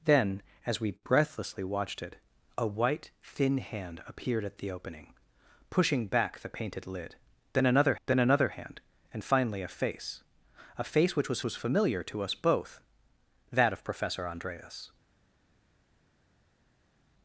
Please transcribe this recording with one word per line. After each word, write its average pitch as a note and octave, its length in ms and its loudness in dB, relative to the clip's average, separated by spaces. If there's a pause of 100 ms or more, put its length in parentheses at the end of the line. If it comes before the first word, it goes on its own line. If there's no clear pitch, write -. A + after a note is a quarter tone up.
Then, G#2 360 4 (240)
as A#2+ 160 -2
we G#2+ 100 0 (120)
breathlessly B2+ 600 2
watched G2 380 -4
it, F#2+ 160 -10 (400)
a A#2+ 80 0
white A2+ 460 -2 (100)
thin C3+ 380 0
hand F#2 480 -8
appeared A2+ 380 -4
at G2 120 -8
the G2 140 -6
opening, D#2+ 420 -10 (560)
pushing C3+ 380 2
back A2 320 0
the G2+ 100 -10
painted - 380 -6
lid, F2+ 280 -8 (380)
then C3 120 4
another C3 300 6 (120)
then C3 120 4
another C3 300 4
hand, - 320 -12 (320)
and G#2+ 100 -6
finally A2+ 400 0
a F2 60 -6
face - 520 -6 (560)
a A#2+ 60 -4
face E3+ 320 2
which D3 140 0
was B2 140 -2
was A#2 120 -4
familiar B2+ 480 0
to G#2 200 -4
us F#2 100 -2
both, - 480 0 (720)
that A#2 200 4
of F#2+ 120 -8
Professor F#2+ 440 -4
Andreas. E2+ 640 -10 (2250)